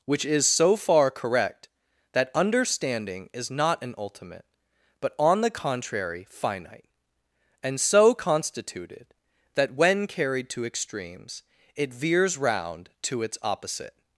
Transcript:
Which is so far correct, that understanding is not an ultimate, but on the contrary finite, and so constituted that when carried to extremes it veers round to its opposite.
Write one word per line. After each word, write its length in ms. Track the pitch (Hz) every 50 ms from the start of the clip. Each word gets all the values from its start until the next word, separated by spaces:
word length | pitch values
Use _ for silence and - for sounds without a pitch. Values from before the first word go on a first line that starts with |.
| _
Which 200 | - 147 143 -
is 220 | 139 156 147 135
so 280 | - - - 160 180 214
far 360 | 214 - - 170 156 139 135
correct, 580 | - - - 120 120 123 104 92 - _ - _ _ _ _ _ _ _ _ _ _
that 180 | 127 131 - -
understanding 920 | 151 180 208 220 254 254 - - - - 135 123 113 107 98 92 95 92 - -
is 160 | 123 117 113
not 340 | 131 143 151 165 165 - 123
an 120 | 123 113
ultimate, 480 | - 104 101 _ - - 90 85 85 - _ _ _ _ _ _ _ _ _ _ _
but 140 | - 131 -
on 240 | - 147 160 185 214
the 100 | 226 233
contrary 760 | 226 - - 147 127 123 123 - - 104 92 87 85 87 95 _
finite, 600 | - - - 117 101 92 85 - 113 113 _ _ _ _ _ _ _ _ _ _ _ _ _ _ _ _ -
and 160 | 131 135 131
so 340 | - - - 202 214 226 254
constituted 1000 | - - 180 151 156 160 - - - 107 - - 92 87 - - - - _ _ _ _ _ _ _ _ _ _
that 200 | - 139 - 131
when 340 | 131 165 180 196 202 202
carried 420 | 202 - - 151 135 131 131 127 _
to 140 | - 127 117
extremes 760 | 117 - - - - - 104 90 85 90 - - - - - _ _ _ _ _ _ _
it 180 | - 147 135 123
veers 440 | 123 139 165 170 175 190 190 170
round 520 | 135 135 123 110 95 85 85 82 82 87 - _ _ -
to 200 | - 135 120 113
its 160 | 107 - -
opposite. 540 | - 107 95 - - 95 - - 65 55 _ _ _ _ _